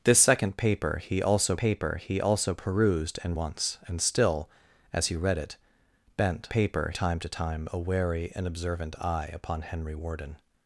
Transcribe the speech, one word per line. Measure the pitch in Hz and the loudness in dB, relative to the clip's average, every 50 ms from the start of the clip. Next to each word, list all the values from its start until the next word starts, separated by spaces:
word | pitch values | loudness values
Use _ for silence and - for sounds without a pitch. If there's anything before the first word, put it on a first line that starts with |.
| _ | _
This | 120 120 - | 8 8 8
second | - - 131 - 113 98 - | 8 8 6 4 2 -2 -2
paper | - - 110 101 - - 78 78 78 | 0 0 0 2 2 0 -2 -2 -4
he | - - 92 92 | -4 -4 -2 0
also | - 98 104 101 - - 92 | 4 4 4 4 4 0 0
paper | 82 - 110 101 - 80 78 80 - | 0 2 0 0 0 -2 -4 -4 -6
he | - - 95 95 | -4 -4 -2 0
also | 87 98 107 101 - 101 | 2 2 2 2 2 -2
perused | 90 - - 98 92 104 110 104 90 80 78 80 - - | -4 -4 -4 -2 2 4 4 4 4 2 -2 -4 -8 -6
and | - 90 85 | -4 -4 -2
once, | 82 82 76 - - - - - - - | -2 -4 -6 -4 -4 -6 -6 -6 -8 -10
and | - 90 85 | -8 -4 -2
still, | - - - - 120 95 80 76 76 _ _ _ _ _ _ _ _ _ | -2 0 2 4 2 4 2 0 -4 _ _ _ _ _ _ _ _ _
as | - 87 82 | -4 -2 -2
he | - 90 | -2 -2
read | 80 87 98 92 | -2 0 0 0
it, | 80 73 - - _ _ _ _ _ _ _ _ _ _ _ _ | -2 -4 -8 -12 _ _ _ _ _ _ _ _ _ _ _ _
bent | - 101 92 82 - - - | 2 2 2 2 -2 -8 -2
paper | - 113 104 95 - 78 76 78 | 0 2 2 2 2 -2 -2 -2
time | 82 - 98 87 85 82 | -2 -2 0 0 0 -2
to | - 82 | -4 -8
time | - - 85 80 80 80 78 - | -6 -4 -4 -4 -2 -4 -6 -6
a | - 90 | -6 -4
wary | 85 92 92 92 92 87 85 82 85 - | -2 0 0 2 2 2 0 -2 -4 -6
and | - - 92 | -4 -4 -4
observant | 90 82 85 85 87 85 82 82 78 78 - | -4 -4 -4 -4 -4 -4 -4 -6 -8 -8 -4
eye | - 87 85 80 76 78 | -2 -2 -2 -2 -4 -6
upon | 80 80 - - 85 80 | -10 -10 -6 -6 -6 -6
Henry | 76 - - 82 80 78 78 | -4 -6 -6 -6 -6 -6 -6
Warden. | 78 82 82 80 78 73 71 73 - _ _ _ _ _ | -6 -6 -8 -6 -8 -8 -12 -12 -16 _ _ _ _ _